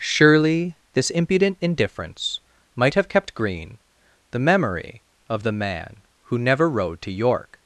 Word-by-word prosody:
Surely 155 +2 +5 0.2
this 130 0 +2
impudent 190 +3 +1
indifference 170 -1 -3 0.4
might 125 +3 +2
have 200 -1 +2
kept 195 0 0
green 95 -8 -6 0.5
the 120 - -4
memory 165 - 0 0.3
of 110 -2 -4
the 115 - -1
man 100 -1 -6 0.3
who 120 - -3
never 135 +7 +3
rode 90 - -3
to 100 - -8
York! 115 +6 -2
130 Hz, 140 wpm, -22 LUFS, 110-170 Hz, 0.5 s, Surely